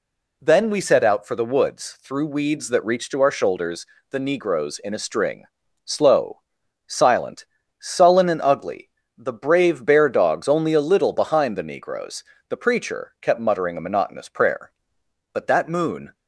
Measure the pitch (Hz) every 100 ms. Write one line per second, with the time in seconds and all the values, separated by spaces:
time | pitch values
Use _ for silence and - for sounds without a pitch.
0 | _ _ _ _ 135 160 220 202 - 139
1 | 113 101 - 113 117 135 85 - - -
2 | - 135 156 143 147 151 - 117 104 120
3 | - 139 139 - 107 90 85 85 - _
4 | _ 135 135 135 104 82 76 - 101 104
5 | - 117 85 52 _ _ _ _ - -
6 | 147 101 - - _ _ _ _ _ -
7 | 135 107 64 - - _ _ _ - -
8 | 175 185 180 160 135 139 87 50 - _
9 | _ _ 120 113 139 175 175 143 120 147
10 | 147 110 87 78 - 156 160 156 147 190
11 | 127 95 101 156 135 95 80 69 - 58
12 | 50 - _ _ _ 120 233 240 - -
13 | - _ - 117 113 95 90 85 82 101
14 | - 65 - - 107 - - _ _ _
15 | _ _ _ 113 - 143 151 170 160 73
16 | 69 _